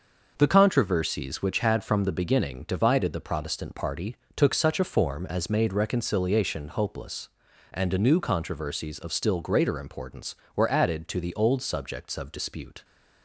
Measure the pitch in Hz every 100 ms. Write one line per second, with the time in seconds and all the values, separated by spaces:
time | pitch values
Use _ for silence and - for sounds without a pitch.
0 | _ _ _ - 147 196 196 - 95 87
1 | 80 - 65 - 95 - 117 110 - 104
2 | 95 85 90 131 76 65 - 90 113 135
3 | 107 80 - 78 76 - 85 - 76 69
4 | 98 - _ - 143 - 156 - 185 -
5 | 78 71 87 90 - 104 110 95 110 123
6 | - 101 92 107 98 80 73 - 104 -
7 | 57 - - _ _ - - - 92 92
8 | 117 175 - 90 78 76 73 - 78 73
9 | 80 - 110 90 85 110 156 71 69 -
10 | 65 64 - - _ - 110 147 110 80
11 | 82 92 87 - 110 135 - 76 69 62
12 | - - 69 - - - 69 - _ _
13 | _ _